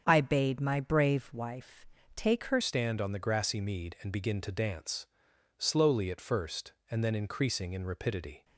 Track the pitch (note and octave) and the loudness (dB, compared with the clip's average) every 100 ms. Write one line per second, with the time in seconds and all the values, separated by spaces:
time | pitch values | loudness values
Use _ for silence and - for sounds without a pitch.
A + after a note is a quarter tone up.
0 | - D#3+ C3 C#3+ C3+ C3+ C#3 C#3 C3+ D#3 | 6 4 6 2 2 0 0 -2 2 4
1 | C#3+ C#3 - C3+ A#2 B2+ - - - - | 4 2 -2 -8 -8 -8 -16 -20 -20 -20
2 | - - G#3+ A#3 - B3+ - B2+ A#2 G#2+ | -16 -2 0 0 2 0 2 0 0 0
3 | G2+ G2+ G#2 G#2+ G#2 G#2+ G2+ F#2+ E2+ - | -2 -2 0 0 0 -2 -2 -4 -6 -6
4 | G2 G2 G#2+ G#2 G2 F#2+ A2 E2 - - | -4 -2 -2 -2 -4 -2 -2 -4 -8 -10
5 | - _ _ _ _ _ - D#3 D#3 B2 | -12 _ _ _ _ _ -2 4 4 4
6 | F#2 F2+ - A2+ E2 - - _ _ A2+ | 0 -4 -2 -2 -2 -8 -12 _ _ -2
7 | A2+ G#2+ G#2 - C3+ - F2+ F#2+ F#2 F2+ | 0 -2 -4 -2 -2 -2 -4 -4 -6 -4
8 | B2 G2 D2 D#2+ _ | -4 -4 -8 -16 _